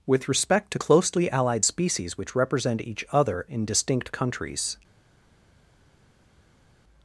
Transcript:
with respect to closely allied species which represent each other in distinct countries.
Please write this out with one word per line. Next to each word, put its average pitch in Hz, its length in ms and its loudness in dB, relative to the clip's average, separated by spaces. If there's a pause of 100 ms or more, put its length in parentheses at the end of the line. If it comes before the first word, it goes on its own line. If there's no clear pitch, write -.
with 131 220 2
respect - 440 0
to 147 80 -6
closely 175 540 4
allied 123 360 0
species 127 540 -2
which - 180 -8
represent 123 460 0
each 110 300 -8
other 110 360 2
in 117 160 -4
distinct 117 480 0
countries. - 680 -4 (2250)